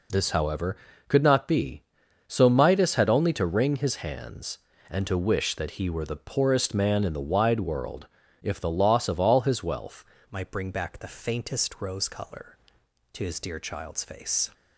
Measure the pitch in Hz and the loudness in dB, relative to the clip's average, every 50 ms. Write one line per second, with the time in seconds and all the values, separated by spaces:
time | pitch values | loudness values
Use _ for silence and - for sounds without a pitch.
0 | _ _ - 98 - - - 85 76 73 76 76 85 90 101 - - - - _ | _ _ -2 -2 0 0 0 0 0 0 -2 -2 -4 -6 -6 -8 -14 -20 -20 _
1 | _ _ - 139 143 151 139 131 - - 165 131 85 131 104 82 _ _ _ _ | _ _ 2 4 6 6 4 4 4 0 0 0 0 -4 -8 -14 _ _ _ _
2 | _ _ _ _ _ _ - - 127 123 123 127 143 175 190 185 135 - - - | _ _ _ _ _ _ 4 6 6 8 8 8 6 6 6 4 2 2 4 2
3 | 107 92 110 139 165 170 156 - 95 85 85 107 127 143 147 - 143 135 - - | 4 4 4 4 4 2 0 0 -2 0 2 2 2 2 0 0 -2 -4 -4 -4
4 | - 80 69 64 - - - - - - - _ _ _ _ _ _ - 73 95 | -8 -8 -8 -8 -10 -12 -12 -12 -12 -12 -14 _ _ _ _ _ _ -6 -4 -4
5 | 101 - 98 90 87 107 104 80 - - - - 78 76 - - 95 90 82 80 | 0 0 0 0 2 2 2 2 0 -4 -4 -4 -6 -6 -4 -4 -4 -2 -2 -2
6 | 78 71 76 - _ - - 135 135 135 131 127 - - - 101 101 104 104 104 | -4 -4 -6 -8 _ -6 -2 0 2 2 2 2 0 0 0 2 2 2 2 2
7 | 104 87 78 73 69 71 87 98 110 117 117 110 92 80 78 67 64 65 - - | 0 0 -2 -4 -4 0 0 2 2 2 2 0 -2 -2 -4 -4 -4 -6 -10 -12
8 | - _ _ _ _ _ _ _ - 95 95 - - 85 82 90 98 104 113 120 | -16 _ _ _ _ _ _ _ -6 -6 -4 -2 -4 -2 2 2 4 4 4 2
9 | - - 85 82 92 104 120 131 113 135 123 - - 85 69 58 52 50 - - | 2 -2 -2 2 4 4 4 4 2 0 -2 -2 -4 -6 -6 -6 -8 -14 -18 -20
10 | - _ _ _ _ _ - 95 92 _ - 101 95 95 98 98 87 - - - | -20 _ _ _ _ _ -10 -10 -10 _ -6 -6 -6 -4 -4 -6 -6 -6 -8 -14
11 | - - - - - 120 117 120 117 - 143 - - - - - 104 95 92 98 | -16 -14 -16 -8 -6 -6 -4 -4 -6 -6 -6 -4 -6 -6 -6 -8 -8 -8 -6 -6
12 | - - - - - - - - - - - _ _ _ _ _ _ _ _ _ | -6 -8 -8 -10 -12 -12 -12 -18 -18 -18 -20 _ _ _ _ _ _ _ _ _
13 | _ _ _ - - 87 82 - - 92 82 78 - - 85 78 80 78 - - | _ _ _ -8 -6 -6 -6 -8 -8 -8 -10 -8 -10 -10 -10 -10 -10 -10 -10 -10
14 | - - - - - - - - - - - _ _ _ _ | -10 -12 -16 -12 -8 -6 -4 -4 -4 -6 -8 _ _ _ _